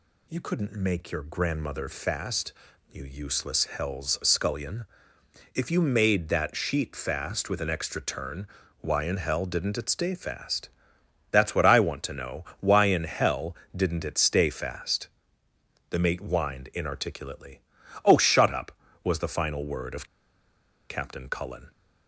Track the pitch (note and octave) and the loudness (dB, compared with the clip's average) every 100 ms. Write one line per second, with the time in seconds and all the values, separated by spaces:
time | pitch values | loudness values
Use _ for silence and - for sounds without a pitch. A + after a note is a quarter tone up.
0 | _ _ _ E3 - C#3 G#2 G#2 F#2+ F2 | _ _ _ -10 -4 -4 -4 -2 0 -2
1 | - D#2+ D2 F2+ E2+ D#2 D2+ C#2 C#2 - | -4 -8 -6 0 0 0 -4 -4 -6 -4
2 | - D2 G2 - - - - _ _ - | -4 -2 -4 -6 -6 -14 -20 _ _ -12
3 | C#2 C2+ C#2 - C2+ C2+ - - D2 C2+ | -10 -8 -4 -4 -2 -2 -2 -4 -6 -4
4 | C#2 - - - D#2+ D2 C#2 G#2+ A2+ _ | -6 -2 0 2 0 -2 -6 -8 -10 _
5 | _ _ _ - - - B2 E3+ D#3+ A#2+ | _ _ _ -20 -8 -6 0 2 4 4
6 | A2 G2 D#2+ E2 D#2 - - C#3+ B2+ - | 4 2 2 -2 0 -4 -2 0 -2 -4
7 | - C#2+ D2 G#2+ - E2+ D#2+ D#2 - - | -4 -4 -4 -6 -4 -4 -2 -4 -4 -6
8 | C#2 - C2+ D#2+ G2+ - - _ D#2+ D2 | -6 -8 -8 -8 -10 -16 -20 _ 0 0
9 | D#2 F#2+ D#2 D#2 F#2 F2 F#2+ G#2 - - | 0 -2 0 0 0 -2 -2 -4 -4 -2
10 | F3 F#3+ - A#1+ - - - _ _ _ | -2 -4 -6 -8 -6 -8 -8 _ _ _
11 | _ _ _ G#2 G#2+ F#2+ F2+ A#2 F2+ C#2 | _ _ _ 4 6 6 8 8 6 -2
12 | - C#2+ B1+ C#2 - - F#2+ G2+ G2+ F2+ | -6 -8 -8 -10 -12 -2 6 6 6 2
13 | D#2+ - A2+ C2+ D#2+ - - F#2+ F#2 E2+ | -2 0 0 2 -4 -8 -14 -2 0 0
14 | D#2+ - - F#2+ D#2+ - C2 - - - | -4 0 4 4 2 0 -8 -8 -4 -6
15 | - _ _ _ _ _ _ _ _ E2+ | -6 _ _ _ _ _ _ _ _ 2
16 | F2 F2 G2 F2 D2 C2+ C2+ F2 D2+ C#2+ | 2 0 0 0 0 -6 -8 -6 -6 -4
17 | - - C#2 C#2 C#2 C#2 _ _ - - | -6 -8 -10 -10 -14 -20 _ _ -20 2
18 | G3+ E3+ - - A2+ C2 - - _ _ | 8 8 8 6 6 2 -8 -16 _ _
19 | F2+ D#2+ D2 - D#2+ D2 D2 C2+ B1+ - | 0 0 0 0 -2 -2 -4 -6 -6 -8
20 | - _ _ _ _ _ _ _ _ - | -12 _ _ _ _ _ _ _ _ -8
21 | C#2+ C2+ C2 - C2 A#1+ - _ _ _ | -6 -10 -8 -6 -6 -8 -14 _ _ _